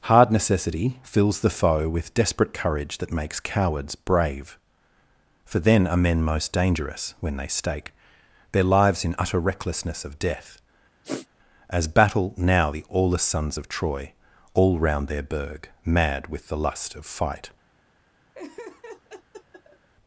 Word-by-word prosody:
Hard 120 +1 +8
necessity 105 +3 +1
fills 105 -6 +2
the - - +3
foe 80 -1 +2
With 80 0 -4
desperate - - +2
courage 75 -1 -3
that - - -7
makes 75 -2 -4
cowards 75 -7 -2
brave; 80 -6 -1 0.9
For - - -2
then 110 -3 +6
are 90 -1 0
men 85 -2 +3
most 80 0 -1
dangerous, 90 -5 -1
when 70 - -5
they 70 +1 -7
stake - - -4 0.6
Their 95 - +3
lives 95 0 +4
in 85 +1 -2
utter 90 0 0
recklessness 85 - -4
of 75 +2 -13
death, - - -5 1.1
As 85 -2 0
battle 100 +2 +4
now 90 -4 +3
the 75 +1 -8
aweless 90 -2 +2
sons 75 -2 0
of - - -9
Troy 70 -3 -5 0.4
All 95 -3 +4
round 75 -3 0
their 75 -1 -4
burg, 70 0 -8
mad 80 -5 +1
with - - -11
the 75 - -5
lust 75 -3 -4
of - - -15
fight." - - -6
85 Hz, 140 wpm, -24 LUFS, 75-95 Hz, 1.1 s, Hard